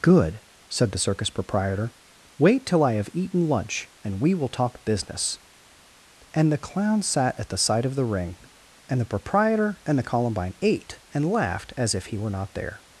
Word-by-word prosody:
"Good," 110 - +6 0.3
said - - +1
the 95 - -5
circus 100 +2 +1
proprietor. 95 +3 -2 0.4
"Wait 205 - +6
till 170 -4 +4
I 130 -5 +4
have 105 -1 -2
eaten 180 0 0
lunch 145 - -1
and 100 -2 -5
we 165 - +4
will 140 -9 -1
talk 125 0 -3
business." 110 -4 -1 0.9
And 155 0 +4
the 150 - +2
clown 210 +7 0
sat 135 -10 +1
at 110 - -7
the 95 - -5
side 110 +4 +4
of 135 0 -2
the 135 -2 +1
ring, 90 -5 -3 0.5
and 130 - +1
the 120 - 0
proprietor 210 - +1
and 150 -2 +2
the 125 - +1
Columbine 110 -7 -1
ate 210 -1 0
and 145 +3 +1
laughed 225 +1 -1
as 120 -4 +2
if 95 -2 -5
he 110 - -7
were 110 +2 -4
not 95 -1 -6
there. - - -8
125 Hz, 190 wpm, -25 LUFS, 100-170 Hz, 0.9 s, Good